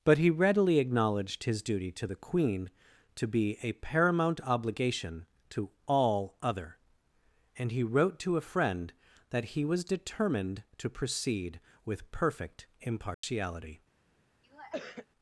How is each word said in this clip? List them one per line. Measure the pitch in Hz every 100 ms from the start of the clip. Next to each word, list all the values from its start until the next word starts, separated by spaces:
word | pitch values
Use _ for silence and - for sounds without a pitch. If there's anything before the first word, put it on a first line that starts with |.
But | - 151
he | 170
readily | 156 190 208 190 156
acknowledged | 127 120 110 104 95 -
his | - 107
duty | - 101 92
to | - 98
the | 95
queen | - 180 139 95 92 _ _ _ _ -
to | 117
be | 113 104 107
a | 117
paramount | - - 160 175 170 165 165
obligation | 131 123 113 104 127 - 85 82 82 _ _
to | - 101 _ -
all | 139 123 101 98 _
other, | 123 98 82 - _ _ _ _ _ _ _ -
and | 120
he | 123
wrote | 113 127 180 -
to | 185 165
a |
friend | - 185 139 90 85 _ _ _ _
that | 123 113
he | 147 147
was | 180
determined | 175 190 - - 214 117 95 98 - -
to | 123
proceed | - 127 - - 104 87 80 _ _
with | - 101 -
perfect | - 160 - 85 - - _
impartiality. | 123 110 - 87 - 113 92 82 78 78 _ _ _ _ _ _ _ 285 277 311 - - - _